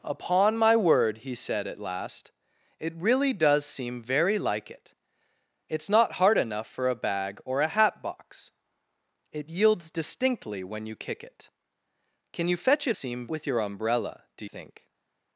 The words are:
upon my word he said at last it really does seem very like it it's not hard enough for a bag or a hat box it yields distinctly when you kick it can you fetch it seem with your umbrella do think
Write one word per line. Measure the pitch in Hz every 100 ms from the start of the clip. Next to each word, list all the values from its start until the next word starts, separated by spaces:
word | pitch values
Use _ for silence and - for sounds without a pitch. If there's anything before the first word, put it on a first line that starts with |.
upon | 156 139 - 180 208 226
my | 220
word | 226 180 139 113 110
he | 135
said | 123 - 107 98
at | -
last | 101 92 110 - - _ _ _ _ _
it | 160
really | 165 196 262 277
does | 202 151 147
seem | - - 123 123
very | 113 135 180 208
like | 123 107 -
it | - - _ _ _ _ _ _ _ _
it's | 156 -
not | 208 233
hard | - 190 208
enough | 117 107 110
for | - 127
a |
bag | 117 110 98 98 101
or | - 135
a | 151
hat | 208 214 -
box | 117 - - - - _ _ _ _ _ _ _ _
it | 151 143
yields | 165 214 202 -
distinctly | 165 156 - 262 247 117 98
when | 92 107
you | 107
kick | 110 - 113
it | - _ - _ _ _ _ _ _ _ _
can | - 170
you | 175
fetch | - 294 277
it |
seem | 208 127 123 120
with | 156 143
your | 120
umbrella | 104 98 110 120 95 - _ -
do |
think | 104 95 80 - _ _ _ _ _